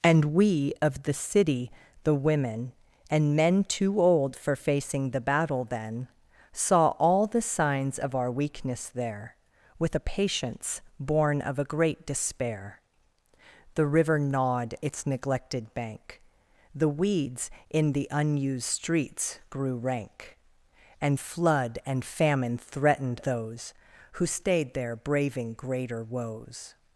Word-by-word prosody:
And 165 -2 +8
we 155 -3 +4
of 150 -3 +1
the 145 - 0
city, 140 - +2 0.3
the 155 -1 +4
women, 135 -5 0 0.4
and 150 -1 +3
men 170 +6 +5
Too 195 +1 +1
old 160 -7 +5
for 145 - -1
facing 140 -1 -1
the 135 - -2
battle 140 0 +1
then, 115 +1 -7 0.5
Saw 165 -4 +5
all 185 +6 +5
the 235 +2 +1
signs 140 -11 0
of 140 -1 -4
our 125 -1 0
weakness 135 -2 -4
there 115 -3 -7 0.4
With 165 0 -1
a - - +2
patience 160 - -2 0.2
born 150 0 +2
of 140 0 -5
a 145 - +1
great 160 +2 0
despair. 115 -7 -4 0.9
The 155 -2 +3
river 160 +1 +4
gnawed 130 -4 0
its 150 -2 -5
neglected 130 -3 -3
bank, 110 -2 -10 0.5
The 155 +2 +2
weeds 150 -6 -1 0.2
in 155 -1 +2
the 140 0 -1
unused 140 -4 0
streets 165 -6 -1
grew 135 -2 -3
rank, 120 -4 -6 0.6
And 145 -2 +2
flood 145 -6 +1
and 130 -2 -2
famine 130 -7 +1
threatened 135 -2 +1
those 115 -3 -5 0.4
Who 175 - 0
stayed 165 -8 0
there 120 -3 -4
braving 130 -2 -2
greater 125 -2 -5
woes. 115 -1 -9
140 Hz, 130 wpm, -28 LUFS, 125-155 Hz, 0.9 s, And